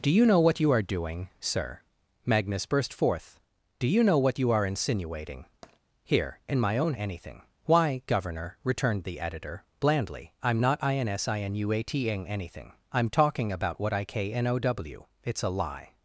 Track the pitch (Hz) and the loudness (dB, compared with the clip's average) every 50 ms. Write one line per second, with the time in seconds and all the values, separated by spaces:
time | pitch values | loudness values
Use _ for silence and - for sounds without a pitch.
0 | - 139 160 208 240 233 202 175 160 165 156 - 156 151 131 113 98 - 98 87 | 2 4 4 6 6 6 6 6 6 6 4 4 4 4 4 4 2 0 -2 -2
1 | 85 80 82 87 92 - _ _ - - - 92 73 62 62 - _ _ _ _ | -2 -4 -6 -6 -8 -10 _ _ -8 -4 -2 -2 -4 -4 -8 -14 _ _ _ _
2 | _ _ _ _ _ 120 113 110 98 101 98 95 - _ 147 139 127 - - - | _ _ _ _ _ 0 2 2 2 0 -4 -4 -2 _ 0 0 0 -2 -2 0
3 | 160 123 90 80 - - - _ _ _ _ _ _ _ _ _ 123 120 190 233 | 2 2 2 0 -6 -14 -20 _ _ _ _ _ _ _ _ _ 0 2 4 6
4 | 233 208 170 143 131 135 120 - 127 120 113 107 101 95 98 - - - 120 98 | 6 6 6 6 4 2 2 2 2 2 4 2 2 0 -2 -2 0 0 0 -2
5 | 87 80 82 78 76 76 69 65 - _ _ _ - _ _ _ _ _ _ _ | -2 -4 -8 -8 -8 -10 -10 -12 -14 _ _ _ -20 _ _ _ _ _ _ _
6 | _ - 156 104 80 67 - _ _ - 143 131 117 101 107 120 151 170 135 - | _ 0 0 0 0 -2 -8 _ _ -4 -2 0 0 0 0 0 0 -2 -2 -4
7 | 104 101 90 85 - - 58 - - _ _ _ _ - 160 170 165 151 131 127 | -4 -6 -6 -8 -12 -16 -18 -18 -20 _ _ _ _ 2 2 4 4 2 -2 -4
8 | _ - 117 98 92 90 82 80 82 85 - _ _ 127 123 - - 123 107 98 | _ -2 -2 -2 0 -4 -6 -6 -8 -10 -12 _ _ -4 -2 0 0 0 0 0
9 | 87 95 87 - 82 82 - 78 - 76 82 - _ _ _ _ - 143 156 147 | -4 -6 -6 -6 -6 -6 -6 -8 -10 -10 -12 -12 _ _ _ _ 2 2 2 2
10 | 110 80 76 62 71 - _ _ - 123 117 113 123 127 143 - - 139 139 139 | 0 -4 -8 -12 -14 -16 _ _ -2 0 0 2 2 2 0 0 0 -2 0 0
11 | 127 107 101 98 - - 107 107 101 98 101 104 104 104 110 110 113 - - 143 | -2 -2 -2 -2 -2 -2 -2 -2 -2 -2 -2 -2 0 0 0 -2 -2 -4 -4 -2
12 | 123 110 107 95 92 78 104 101 90 82 - 80 60 - - _ _ _ - 127 | -2 -2 -2 -4 -4 -6 -6 -6 -6 -8 -12 -14 -16 -16 -20 _ _ _ 0 0
13 | 117 113 - 165 151 147 - - 117 104 95 85 98 87 - - 101 107 104 101 | 0 2 4 2 2 2 2 -2 -2 -2 -2 -2 -2 -4 -2 -2 -2 -2 -2 -2
14 | 104 - - 110 98 101 110 120 120 123 123 127 117 131 120 - 85 76 60 50 | -4 -4 -4 -4 -4 -2 -2 -2 -2 0 0 0 0 -2 -2 -2 -6 -10 -12 -14
15 | - _ _ _ _ 117 113 - - 95 92 95 107 143 139 - - - _ _ | -18 _ _ _ _ -6 -4 -2 -2 -2 0 -2 -2 -4 -4 -10 -14 -18 _ _